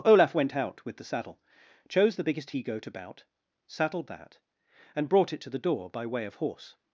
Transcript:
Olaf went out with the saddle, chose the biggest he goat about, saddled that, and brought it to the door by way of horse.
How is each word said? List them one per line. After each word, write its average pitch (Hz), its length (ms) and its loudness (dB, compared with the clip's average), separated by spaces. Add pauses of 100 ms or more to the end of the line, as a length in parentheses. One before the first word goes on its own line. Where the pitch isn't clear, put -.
Olaf 202 280 8
went 139 220 0
out 127 300 -4
with 113 120 -10
the 113 60 -16
saddle, 110 360 -8 (480)
chose 202 280 2
the 180 80 -4
biggest 151 300 -4
he 131 140 -6
goat 110 240 -8
about, 92 380 -14 (420)
saddled 160 400 -4
that, 80 320 -18 (560)
and 151 140 -2
brought 185 240 4
it 151 80 -8
to - 80 -14
the 127 100 -6
door 113 300 -2
by 117 180 -6
way 117 180 -4
of 101 100 -10
horse. - 400 -8 (200)